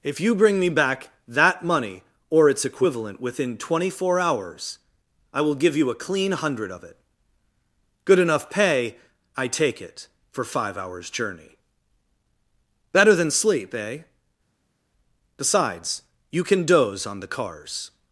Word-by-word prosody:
If 145 Hz, +1 st, -6 dB
you 225 Hz, +7 st, +2 dB
bring 210 Hz, -2 st, +4 dB
me 180 Hz, -1 st, +2 dB
back 135 Hz, -5 st, 0 dB, 0.2 s
that 180 Hz, +9 st, +4 dB
money 120 Hz, -, -2 dB, 0.3 s
or 155 Hz, -2 st, +7 dB
its 135 Hz, -, 0 dB
equivalent 115 Hz, -, -3 dB
within 125 Hz, 0 st, -5 dB
twenty 165 Hz, -, -2 dB
four 180 Hz, 0 st, 0 dB
hours, 175 Hz, -1 st, -3 dB, 0.5 s
I 140 Hz, -, -1 dB
will 150 Hz, 0 st, +1 dB
give 155 Hz, +2 st, +1 dB
you 150 Hz, -6 st, +2 dB
a -, -, -8 dB
clean 195 Hz, +1 st, -2 dB
hundred 140 Hz, -, -4 dB
of 90 Hz, -, -15 dB
it. -, -, -21 dB, 1.1 s
Good 195 Hz, -, +7 dB
enough 160 Hz, -5 st, +2 dB
pay, 170 Hz, -, +1 dB, 0.4 s
I -, -, -1 dB
take -, -, 0 dB
it, -, -, -16 dB, 0.2 s
for -, -, -5 dB
five -, -, -4 dB
hours' 90 Hz, -1 st, -10 dB
journey. -, -, -7 dB, 1.3 s
Better 200 Hz, +4 st, +8 dB
than 175 Hz, -5 st, +1 dB
sleep, 145 Hz, -, +1 dB
eh? 105 Hz, +7 st, -7 dB, 1.4 s
Besides, -, -, 0 dB, 0.3 s
you 175 Hz, +4 st, -2 dB
can 185 Hz, -1 st, +2 dB
doze 100 Hz, -, +3 dB
on 100 Hz, 0 st, -10 dB
the 95 Hz, -, -13 dB
cars." -, -, -8 dB
155 Hz, 145 wpm, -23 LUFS, 120-180 Hz, 1.4 s, Better